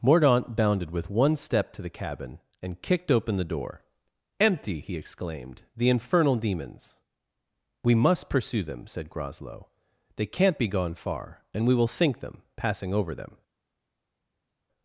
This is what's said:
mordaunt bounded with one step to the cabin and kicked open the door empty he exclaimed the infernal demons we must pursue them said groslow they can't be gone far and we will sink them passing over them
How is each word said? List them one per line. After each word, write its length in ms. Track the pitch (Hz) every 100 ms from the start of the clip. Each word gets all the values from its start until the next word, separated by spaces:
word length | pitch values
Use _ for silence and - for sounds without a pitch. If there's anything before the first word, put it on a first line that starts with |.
mordaunt 540 | 120 165 147 123 -
bounded 340 | 113 107 101 82
with 200 | 85 82
one 260 | 101 143
step 360 | 156 - 107 -
to 80 | -
the 80 | 85
cabin 500 | - 87 71 64 82 _ _
and 200 | 92 87
kicked 300 | - 180 -
open 240 | 120 -
the 80 | 98
door 400 | 85 80 58 - _ _ _ _ _ _
empty 400 | 214 180 - 80
he 180 | - 85
exclaimed 680 | - - 90 78 64 64 _ 110
the 120 | 123
infernal 460 | 123 - 175 151
demons 640 | 123 107 90 65 50 - - _ _ _ _ _ _ _ _
we 100 | 120
must 360 | 117 139 180 -
pursue 340 | 139 - 117
them 240 | 82 62 57
said 220 | - 76
groslow 600 | 80 69 - 65 53 - _ _ _ _
they 100 | -
can't 320 | 107 - 190 160
be 100 | 110
gone 280 | 95 85
far 480 | 85 101 73 50 - _
and 140 | 107 120
we 80 |
will 120 | 123 117
sink 320 | - 160 123
them 220 | - - _
passing 380 | - 113 98 92
over 200 | 104 85
them 240 | 64 50 - _ _ _ _ _ _ _ _ _ _ _ _ _ _